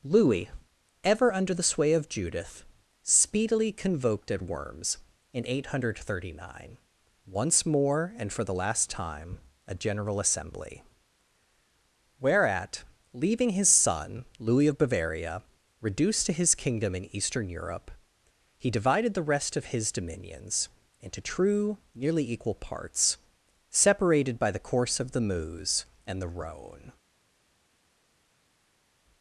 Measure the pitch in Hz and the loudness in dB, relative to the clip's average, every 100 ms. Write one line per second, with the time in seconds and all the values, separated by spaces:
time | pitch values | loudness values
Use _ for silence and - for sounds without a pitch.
0 | 135 202 170 92 - - - _ _ _ | 6 6 6 4 -2 -14 -18 _ _ _
1 | 185 220 247 190 190 180 - - 151 160 | 0 4 4 2 0 0 0 2 4 2
2 | 151 113 85 85 - - - - _ _ | 0 -6 -4 -6 -8 -16 -20 -20 _ _
3 | - - - 214 220 220 220 202 190 165 | 4 6 6 2 2 2 0 0 0 2
4 | 123 104 - 98 87 78 71 80 - - | 2 0 -2 -4 -4 -8 -8 -6 -6 -6
5 | - _ _ 127 120 131 - 139 120 104 | -10 _ _ -8 -4 -4 -2 -2 -2 -4
6 | - 95 90 - 90 - - 113 _ _ | -6 -6 -6 -12 -14 -16 -18 -20 _ _
7 | _ _ 98 95 131 - 165 147 139 147 | _ _ -8 -2 2 2 4 2 4 2
8 | 175 226 104 - 104 92 95 120 - - | -2 -6 -6 -4 -2 -2 0 0 -2 -2
9 | 85 76 85 - - _ - 95 107 104 | -6 -8 -12 -14 -16 _ -12 -6 -4 -2
10 | 104 101 98 - 80 90 85 - - _ | -2 0 0 0 -4 -12 -12 -14 -20 _
11 | _ _ _ _ _ _ _ _ _ _ | _ _ _ _ _ _ _ _ _ _
12 | _ _ 131 196 147 92 90 - - _ | _ _ 2 4 4 0 -4 -12 -14 _
13 | _ 123 170 233 247 185 196 - - 80 | _ -2 0 2 2 4 6 6 6 0
14 | 92 104 - - 113 127 147 143 143 104 | -4 -12 -14 -6 2 4 4 4 2 2
15 | 80 82 82 87 - _ _ _ 110 101 | 0 -4 -6 -8 -12 _ _ _ -4 0
16 | 180 214 - 160 175 - 143 113 104 92 | 2 2 0 2 2 2 0 0 -2 -4
17 | 98 104 - 131 98 85 85 87 - - | -6 -6 -4 -4 -6 -6 -8 -8 -12 -20
18 | _ _ _ _ _ _ 127 113 120 170 | _ _ _ _ _ _ -2 0 2 2
19 | 233 190 151 143 - 151 - 120 107 - | 2 -2 0 0 0 -6 -4 -4 -2 -4
20 | 85 87 92 82 98 - - _ _ _ | -8 -10 -14 -14 -6 -4 -4 _ _ _
21 | - - - - 190 208 208 208 _ 117 | -14 -10 -8 0 2 2 -2 -4 _ -4
22 | 139 165 120 117 117 98 - - - - | 0 0 -2 -2 -4 -6 -8 -10 -6 0
23 | - - _ _ _ _ _ - 202 202 | 0 0 _ _ _ _ _ 2 4 4
24 | 180 151 131 117 110 98 - 127 123 - | 4 4 2 0 0 -2 -2 0 0 -2
25 | 131 127 107 90 80 85 90 - - _ | -2 -2 0 0 -4 -8 -4 -4 -4 _
26 | - 95 90 87 82 80 52 50 - - | -10 -6 -6 -6 -10 -12 -16 -18 -20 -20
27 | _ _ _ _ _ _ _ _ _ _ | _ _ _ _ _ _ _ _ _ _
28 | _ _ _ _ _ _ _ _ _ _ | _ _ _ _ _ _ _ _ _ _
29 | _ _ | _ _